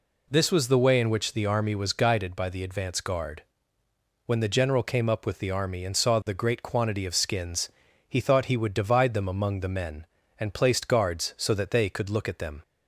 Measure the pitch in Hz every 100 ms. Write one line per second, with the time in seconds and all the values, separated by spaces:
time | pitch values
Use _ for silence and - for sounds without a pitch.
0 | _ _ _ 143 156 180 120 131 131 127
1 | 113 110 - 110 101 107 107 104 98 -
2 | 117 113 92 90 92 92 92 101 92 -
3 | - 90 76 78 _ _ _ _ _ _
4 | _ _ - 117 110 110 131 131 - 127
5 | 113 110 - - 98 95 95 90 92 95
6 | 123 113 104 92 117 120 - 120 113 101
7 | 92 - - 98 87 87 - _ _ _
8 | _ 127 - 135 127 123 110 98 101 123
9 | 131 107 95 92 101 98 92 95 85 76
10 | - _ _ _ 107 - 131 123 - 120
11 | 95 85 - - - 101 98 120 101 -
12 | 98 104 - - 80 73 _ _